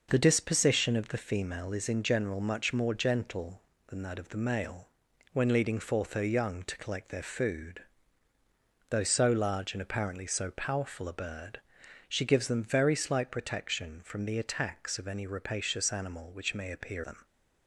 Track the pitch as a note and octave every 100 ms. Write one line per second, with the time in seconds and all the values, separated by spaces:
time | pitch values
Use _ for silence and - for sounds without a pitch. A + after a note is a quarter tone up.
0 | - B2+ D#3+ D3+ - D#3+ D3 - - A#2
1 | G#2+ - - G#2 F#2 E2+ F#2 G2+ A2 A2+
2 | G#2+ A#2 G2+ G2 G#2 G#2+ - B2 A#2 G#2+
3 | B2+ B2 - F#2+ E2+ F#2+ _ _ - F#2+
4 | F#2+ F2+ F2+ G#2+ A#2 A#2 E2 F2+ - _
5 | _ _ _ C3+ B2 A#2+ A2 A2 - A2+
6 | G2 A2 G#2 A#2 A2+ F2+ F#2 - - F#2+
7 | - F#2 - - B2 D#2+ D#2+ F2+ - _
8 | _ _ _ _ _ _ _ _ _ A2+
9 | F#2+ - B2 A2+ G#2 G2 G2 G#2 F#2 A2+
10 | G2+ F2+ F#2 - F#2 - - C#3 - -
11 | F2+ E2 F2 D#2+ E2+ - _ - - -
12 | - - B2 C3+ A#2 A#2+ A2 C3+ C#3+ D#3
13 | - C3+ B2 B2 - G#2+ - - E2+ D#2+
14 | - G#2 G#2 A2 - - A#2 - - -
15 | F#2+ G2+ F#2+ F#2+ - A2 - - - G2+
16 | F#2 E2+ E2+ F#2+ - G#2 F#2+ F2 - F#2
17 | - - - _ _ _